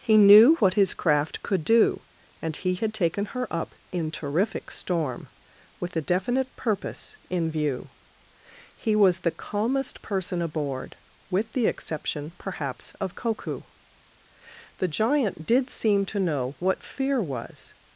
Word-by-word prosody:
He 220 Hz, -3 st, +5 dB
knew 215 Hz, +8 st, +10 dB
what 195 Hz, -, +3 dB
his 195 Hz, -2 st, +3 dB
craft 150 Hz, -2 st, +1 dB
could 190 Hz, -5 st, 0 dB
do, 225 Hz, +6 st, +4 dB, 0.4 s
and 160 Hz, -2 st, -2 dB
he 185 Hz, +1 st, -1 dB
had 215 Hz, +4 st, -1 dB
taken 200 Hz, -1 st, 0 dB
her 250 Hz, +4 st, -4 dB
up 165 Hz, -, -3 dB, 0.2 s
in 170 Hz, -4 st, -2 dB
terrific 160 Hz, +7 st, -2 dB
storm 160 Hz, -8 st, -3 dB, 0.5 s
with 180 Hz, +1 st, -5 dB
a 160 Hz, -, +1 dB
definite 245 Hz, -, 0 dB
purpose 215 Hz, -4 st, -3 dB
in 170 Hz, -3 st, 0 dB
view. 150 Hz, -4 st, -2 dB, 0.8 s
He 215 Hz, -1 st, 0 dB
was 190 Hz, -4 st, +5 dB
the 175 Hz, -, +1 dB
calmest 235 Hz, +10 st, -2 dB
person 185 Hz, -3 st, -2 dB
aboard, 150 Hz, -5 st, -4 dB, 0.3 s
with 210 Hz, +4 st, -1 dB
the 245 Hz, -4 st, +2 dB
exception, 150 Hz, 0 st, -3 dB
perhaps, 145 Hz, -9 st, -6 dB
of 195 Hz, -3 st, -3 dB
Koku. 230 Hz, -3 st, -3 dB, 1.2 s
The 185 Hz, -, +1 dB
giant 215 Hz, -, 0 dB
did 250 Hz, -, +3 dB
seem 200 Hz, -5 st, +2 dB
to 205 Hz, -, -3 dB
know 145 Hz, -7 st, -1 dB
what 190 Hz, +1 st, 0 dB
fear 270 Hz, -2 st, -1 dB
was. 140 Hz, -9 st, -7 dB
190 Hz, 145 wpm, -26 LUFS, 160-220 Hz, 1.2 s, knew